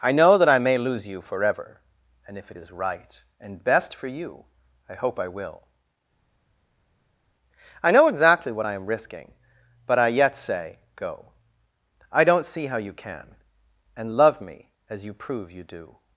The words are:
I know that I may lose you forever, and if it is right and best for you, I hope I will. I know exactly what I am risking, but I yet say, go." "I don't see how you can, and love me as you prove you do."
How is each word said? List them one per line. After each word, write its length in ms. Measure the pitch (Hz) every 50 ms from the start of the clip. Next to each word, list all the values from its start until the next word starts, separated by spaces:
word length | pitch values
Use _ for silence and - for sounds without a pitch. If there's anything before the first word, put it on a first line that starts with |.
| -
I 80 | 127
know 280 | 139 151 160 180 202 196
that 100 | 175 151
I 80 | 135
may 220 | 127 123 131 131 123
lose 260 | 120 127 127 110 101
you 160 | 104 95 90
forever, 580 | - - 98 95 101 104 98 - - - - _ _ _ _ _ _ _ _ _ _
and 80 | - 101
if 140 | 98 95 -
it 80 | 98
is 160 | 87 85 85
right 500 | 92 87 95 95 90 90 92 _ - - _ _ _ _
and 220 | - 101 98 87 92
best 300 | 123 131 165 - - -
for 140 | - -
you, 380 | 131 131 151 175 123 76 - - _ _ _ _ _ _ _ _ -
I 40 | 107
hope 260 | - - 123 - -
I 80 | 92
will. 400 | 90 90 101 98 82 78 - _ _ _ _ _ _ _ _ _ _ _ _ _ _ _ _ _ _ _ _ _ _ _ _ _ _ _ _ _ _ _ _ _ _ _ _ _ _ _ _ _ - - -
I 80 | - 170
know 200 | 190 254 320 320
exactly 420 | 214 143 156 165 170 170 - 131
what 160 | 113 107 107
I 80 | 107 101
am 120 | 98 95
risking, 460 | 98 113 104 - - 90 82 - - _ _ _ _ _ _ _ _ _ _ _
but 100 | - 127
I 120 | 120 120 117
yet 260 | 117 131 139 135 -
say, 440 | - - - 101 87 82 80 - _ _ _ _
go." 340 | - 101 85 78 - - _ _ _ _ _ _ _ _ _ _ _ _ _ _ _ _ _
"I 140 | - 143 160
don't 200 | 170 175 175 147
see 200 | - - 165 151
how 100 | 131 131
you 160 | 113 104 101
can, 460 | 90 - - 107 87 71 - - - _ _ _ _ _ _ _ _ _ _ _ _
and 220 | - 113 113 110
love 240 | 123 147 156 135 -
me 300 | 101 90 76 - _ _ _ _ _ _
as 160 | 110 101 101
you 80 | 107 95
prove 360 | _ - - 139 117 95 85
you 140 | 87 92 87
do." 360 | - 90 85 82 - 58 _ _ _ _